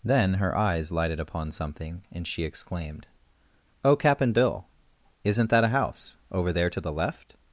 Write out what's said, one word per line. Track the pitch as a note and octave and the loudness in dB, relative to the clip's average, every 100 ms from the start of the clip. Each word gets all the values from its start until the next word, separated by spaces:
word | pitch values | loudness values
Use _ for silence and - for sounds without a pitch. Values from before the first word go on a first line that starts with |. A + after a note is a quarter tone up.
Then | A2+ C3 F#2+ | 2 2 4
her | F#2+ F#2+ - | 2 0 2
eyes | G#2+ E2+ D#2+ | 0 0 -2
lighted | E2 E2 D#2+ | -2 0 -2
upon | D#2+ E2 D#2 | -4 -6 -6
something | - D#2 D2+ E2 E2+ - | -4 -6 -6 -10 -12 -10
and | F2 F2 | -10 -8
she | - | -4
exclaimed: | D#2 - - F2 D#2 D2+ - _ _ _ _ _ _ _ | -4 -6 -8 -6 -6 -10 -16 _ _ _ _ _ _ _
"Oh, | C#3 | 2
Cap'n | C#3+ D3 C#3+ B2+ | 4 4 4 2
Bill! | A2+ B2 F#2 - _ _ _ _ _ | 4 2 0 -12 _ _ _ _ _
Isn't | G#2 G#2 A2+ | -2 0 4
that | A#2 | 4
a | A2+ | 4
house, | C3 F#2+ - - - _ | 0 -2 -6 -12 -14 _
over | F#2+ F2 | -2 0
there | E2+ F2 | 2 0
to | - | 0
the | D#2+ | -4
left?" | D2+ F#2+ - - - _ | -2 -4 -4 -20 -20 _